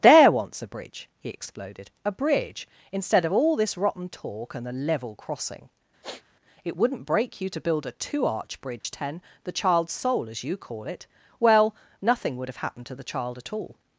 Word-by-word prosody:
"There 320 0 +13
wants - - -3
a - - -7
bridge," - - -12
he - - -8
exploded. - - -11
"A 205 - +1
bridge 310 - 0 0.2
instead 195 -2 +3
of 165 - 0
all 315 +11 +5
this 215 -6 +1
rotten 180 -2 -1
talk 115 -7 -9
and 120 - -6
the 125 - -6
level 130 -3 -2
crossing. - - -7 0.9
It 170 0 -5
wouldn't 240 +5 +1
break 225 -1 +1
you 190 - -2
to - - -6
build 155 -5 -1
a 125 - -6
two 290 -2 -1
arch 110 - -4
bridge. 125 -4 -6
Ten 150 +5 -6 0.2
the 180 - -5
child's 170 -3 +3
soul, 255 - 0
as 110 0 -6
you 160 +8 -2
call 115 - -10
it - - -8 0.3
well, 220 -2 +7 0.2
nothing 230 - +1
would 130 0 -6
have 130 - -10
happened 120 - -6
to 130 - -9
the 135 - -12
child 125 -1 -5
at 125 - -11
all." 215 - -6
175 Hz, 195 wpm, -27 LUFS, -, 0.9 s, There